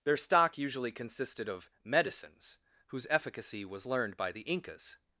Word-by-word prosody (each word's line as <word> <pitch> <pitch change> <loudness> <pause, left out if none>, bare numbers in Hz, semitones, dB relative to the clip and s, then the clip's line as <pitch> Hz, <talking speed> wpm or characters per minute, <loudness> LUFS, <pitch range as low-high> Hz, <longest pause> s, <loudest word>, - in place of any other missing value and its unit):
Their 145 0 +4
stock 170 -1 +6
usually 135 -4 -3
consisted 115 0 -7
of 90 -2 -7
"medicines," - - 0 0.3
whose 130 -2 -7
efficacy 130 -8 0
was 100 0 -11
learned 125 -7 -1
by 95 - -1
the 110 - -11
Incas. 180 - -5
130 Hz, 150 wpm, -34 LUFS, 105-155 Hz, 0.3 s, stock